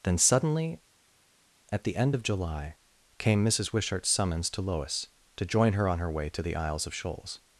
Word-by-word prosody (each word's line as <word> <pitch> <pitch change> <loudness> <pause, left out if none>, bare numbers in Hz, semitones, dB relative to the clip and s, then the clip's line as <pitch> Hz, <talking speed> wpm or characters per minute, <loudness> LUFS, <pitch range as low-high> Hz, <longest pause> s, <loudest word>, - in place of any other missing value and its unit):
Then 90 -2 +1
suddenly, 155 - +5 0.9
at - - -3
the - - -3
end 135 +5 +2
of 125 -5 -2
July, 80 -7 -4 0.4
came 105 -1 +3
Missus 110 -4 +2
Wishart's 95 -4 -1
summons 90 -3 +2
to 100 - -5
Lois 85 -7 -3 0.3
to 100 - -3
join 110 +3 +4
her 100 -1 +1
on 90 -2 0
her 85 -2 -3
way 75 -1 -4
to - - -6
the 85 0 -4
Isles 75 -1 -2
of - - -10
Shoals. - - -7
95 Hz, 190 wpm, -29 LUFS, 85-110 Hz, 0.9 s, suddenly